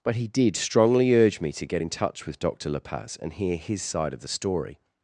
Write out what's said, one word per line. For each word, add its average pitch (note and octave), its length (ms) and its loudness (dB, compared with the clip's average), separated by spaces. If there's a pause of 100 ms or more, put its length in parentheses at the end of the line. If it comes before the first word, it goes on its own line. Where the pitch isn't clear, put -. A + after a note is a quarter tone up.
But A#2 120 0
he A#2 120 -2
did A2 280 4
strongly B2 580 4
urge A2+ 280 6
me D#2 120 -4
to - 120 -8
get F2 180 -4
in E2 80 -4
touch - 360 -6
with D2+ 140 -10
Doctor - 300 -4
La C#2+ 100 -2
Paz - 420 -10
and E2 120 -8
hear F2+ 240 -2
his F#2+ 240 -6
side D#2 320 -4
of B1+ 80 -14
the - 60 -14
story. E2+ 520 -6 (240)